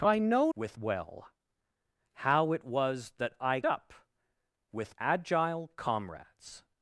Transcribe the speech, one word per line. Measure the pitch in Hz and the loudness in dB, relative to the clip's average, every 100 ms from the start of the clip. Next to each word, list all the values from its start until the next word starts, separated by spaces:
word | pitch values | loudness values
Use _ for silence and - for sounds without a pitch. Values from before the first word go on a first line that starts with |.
I | 208 214 | 4 4
know | 220 240 311 | 4 4 2
with | - 110 - | 0 -6 -4
well | 110 95 82 90 - _ _ _ _ _ _ _ _ | -2 -2 -4 -12 -18 _ _ _ _ _ _ _ _
how | - 135 151 160 | -4 2 4 4
it | 160 | -2
was | 131 127 131 131 120 _ | -2 0 0 -2 -8 _
that | 120 _ | -6 _
I | 131 131 | -2 0
up | - - _ - _ _ _ _ _ _ _ | 0 -2 _ -20 _ _ _ _ _ _ _
with | 107 107 - | -8 -8 -4
agile | 120 180 170 165 165 165 160 - | 0 0 0 0 0 -4 -10 -6
comrades. | - 110 95 76 - _ - - _ _ | -2 -2 -4 -12 -18 _ -20 -20 _ _